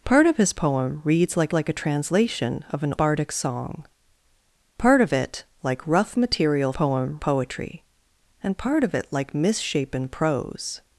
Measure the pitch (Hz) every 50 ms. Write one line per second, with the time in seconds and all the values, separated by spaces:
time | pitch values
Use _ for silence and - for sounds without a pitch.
0 | _ - 247 285 311 339 320 - 208 - - - - 147 135 131 131 131 147 151
1 | 151 151 156 165 175 170 - 175 160 151 175 160 151 - 147 - - 156 147 147
2 | 147 - 160 196 233 226 - - - 120 127 - - - - 143 151 143 147 -
3 | 156 151 151 147 151 - - - - 139 123 123 123 - - 165 147 _ _ _
4 | _ _ _ _ _ _ _ _ _ _ _ _ _ _ _ - - 240 277 269
5 | 233 156 147 131 127 - - - - _ _ _ - 135 131 - - 160 156 180
6 | 214 - - 247 240 233 - - 160 151 147 143 139 131 131 - 160 139 135 131
7 | 131 131 147 151 - 151 139 135 123 - - - - - - 160 _ _ _ _
8 | _ _ _ _ _ _ _ _ - 196 190 - - 240 294 320 269 180 - 123
9 | - _ - 139 139 - - 143 156 202 220 - - - - 151 135 - - 127
10 | 131 131 - - 160 160 147 120 - - - - - - - - _ _ _